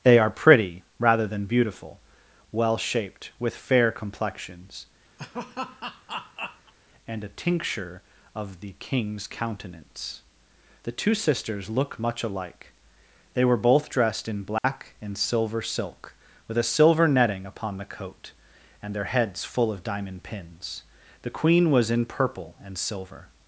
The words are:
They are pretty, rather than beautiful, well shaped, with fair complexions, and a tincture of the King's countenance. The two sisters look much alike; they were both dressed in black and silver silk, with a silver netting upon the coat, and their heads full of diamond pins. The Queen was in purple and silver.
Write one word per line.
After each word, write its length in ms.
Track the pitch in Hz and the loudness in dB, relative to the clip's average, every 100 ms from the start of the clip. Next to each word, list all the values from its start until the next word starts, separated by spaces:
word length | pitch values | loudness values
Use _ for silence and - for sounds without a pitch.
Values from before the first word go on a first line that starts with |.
They 140 | 127 120 | 8 8
are 140 | 110 | 6
pretty, 520 | - - 131 95 85 _ _ | 4 8 8 6 -6 _ _
rather 280 | 117 117 107 | 2 4 0
than 180 | 104 | -4
beautiful, 540 | 98 120 113 - 82 - _ _ _ _ _ | 0 2 0 -4 -16 -18 _ _ _ _ _
well 240 | 110 113 | 0 0
shaped, 560 | 113 - 120 101 - - _ | 0 0 -2 -4 -12 -20 _
with 140 | 120 | -6
fair 380 | - - 127 117 | -6 2 4 4
complexions, 960 | - 104 - 107 - - 90 92 - - _ _ _ - 240 - - 247 - 233 - - - - - 214 - _ _ _ _ - | 0 -10 -4 -6 -6 -16 -16 -16 -18 -20 _ _ _ -14 -12 -12 -12 -12 -12 -16 -16 -14 -14 -14 -14 -14 -14 _ _ _ _ -10
and 160 | 110 | -8
a 40 | 101 | -8
tincture 760 | - 170 175 - - 87 90 _ _ _ | -6 -2 -2 -2 -6 -8 -12 _ _ _
of 260 | 107 101 90 | -10 -10 -10
the 140 | 98 90 | -14 -14
King's 480 | - 131 107 104 - | -4 -2 -2 -6 -10
countenance. 920 | - 117 107 95 85 - - - - _ _ _ _ _ _ | -6 -6 -6 -10 -16 -18 -14 -14 -14 _ _ _ _ _ _
The 80 | - | -8
two 240 | - 208 | -2 0
sisters 560 | 214 - 131 - 101 92 | 2 2 0 -2 -6 -2
look 280 | 113 143 - | -2 -2 -2
much 240 | 117 117 | -4 -2
alike; 520 | 110 98 90 - - _ _ _ _ _ _ | -4 -4 -8 -12 -20 _ _ _ _ _ _
they 120 | - | 2
were 120 | 127 120 | 4 4
both 320 | 117 139 - | 6 4 4
dressed 400 | 131 113 104 - | 0 0 0 -6
in 140 | 107 | -6
black 500 | 95 110 135 139 - - | -4 -2 -2 -2 -16 -12
and 160 | 104 98 | -10 -6
silver 460 | - 117 110 113 | 0 0 0 -2
silk, 500 | - - 95 - - _ _ _ - | -4 -6 -6 -10 -20 _ _ _ -4
with 120 | 117 | -2
a 100 | - | 0
silver 380 | - 156 156 165 | 6 6 6 4
netting 400 | 131 117 95 | 4 4 0
upon 320 | 95 - 107 98 | -10 -8 -6 -6
the 80 | |
coat, 480 | 98 - 95 - - _ _ - - _ | -10 -10 -12 -12 -20 _ _ -20 -20 _
and 100 | 104 | -6
their 120 | 104 | -4
heads 400 | 101 127 110 87 | 0 0 0 -4
full 260 | - - 113 | -6 0 0
of 140 | 98 | 0
diamond 380 | 98 101 98 92 | -6 -6 -6 -10
pins. 600 | - 104 82 85 - - - _ - - | -10 -12 -12 -16 -14 -14 -18 _ -20 -10
The 100 | 123 | -10
Queen 400 | - 165 170 170 | 0 4 6 6
was 200 | 135 113 | 4 4
in 140 | 117 | 2
purple 520 | 120 - 127 - 82 - | 0 0 -2 -2 -12 -14
and 160 | 98 92 | -12 -8
silver. 520 | - 101 90 73 80 _ | -6 -8 -10 -16 -20 _